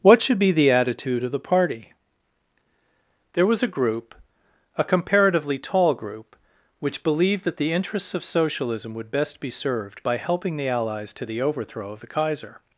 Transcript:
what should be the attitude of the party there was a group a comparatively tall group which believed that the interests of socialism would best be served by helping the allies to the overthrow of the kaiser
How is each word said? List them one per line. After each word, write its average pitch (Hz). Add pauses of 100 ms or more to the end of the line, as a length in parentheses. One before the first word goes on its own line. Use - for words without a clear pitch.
what 226
should 226
be 196
the 151
attitude 123
of 123
the 135
party 151 (1400)
there 175
was 214
a 247
group 117 (600)
a 165
comparatively 175
tall 175
group 110 (440)
which -
believed 180
that 175
the 151
interests 185
of 170
socialism 120
would 110
best 147
be 131
served 113
by 120
helping 175
the 139
allies 110
to -
the 110
overthrow 120
of 107
the 113
kaiser 156 (160)